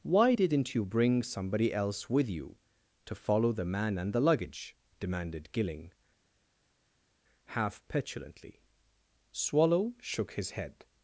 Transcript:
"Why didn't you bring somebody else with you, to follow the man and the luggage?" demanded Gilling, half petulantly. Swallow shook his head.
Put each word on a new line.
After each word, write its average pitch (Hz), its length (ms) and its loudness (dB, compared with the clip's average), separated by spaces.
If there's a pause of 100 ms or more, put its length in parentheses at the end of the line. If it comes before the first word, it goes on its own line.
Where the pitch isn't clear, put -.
"Why 208 300 4
didn't 156 440 2
you 110 100 2
bring 120 380 4
somebody 101 500 0
else 101 360 -4
with 131 200 2
you, 76 280 -8 (480)
to - 100 -8
follow 110 360 2
the 104 140 -2
man 98 340 -2
and 98 160 -4
the 120 60 2
luggage?" 127 560 0 (240)
demanded 87 500 -6
Gilling, 85 420 -4 (1500)
half 107 420 -4
petulantly. - 760 -8 (680)
Swallow 170 680 2
shook - 360 -6
his - 180 -4
head. - 340 -10 (180)